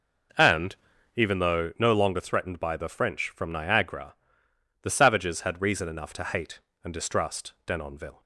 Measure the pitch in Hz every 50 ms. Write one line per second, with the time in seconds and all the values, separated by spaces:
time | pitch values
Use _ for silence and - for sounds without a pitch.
0 | _ _ _ _ _ _ _ - 156 123 85 80 85 98 - _ _ _ _ _
1 | _ _ _ 123 113 98 101 92 90 87 85 85 82 82 - - 113 117 110 104
2 | 101 98 90 87 - - - 101 - 92 90 82 85 82 80 78 82 82 - -
3 | 127 107 76 - - - - - 92 82 82 80 78 87 107 110 95 - - 69
4 | 69 69 - _ _ _ _ _ _ _ _ _ _ _ _ _ _ 101 - -
5 | 143 127 110 98 90 87 80 - - 92 82 87 95 104 101 87 95 82 80 78
6 | 76 - - - 87 - - 92 78 - - - _ _ _ _ _ 95 80 82
7 | - - - 101 82 78 - - - - _ _ _ - 92 80 76 71 71 76
8 | 80 71 65 _ _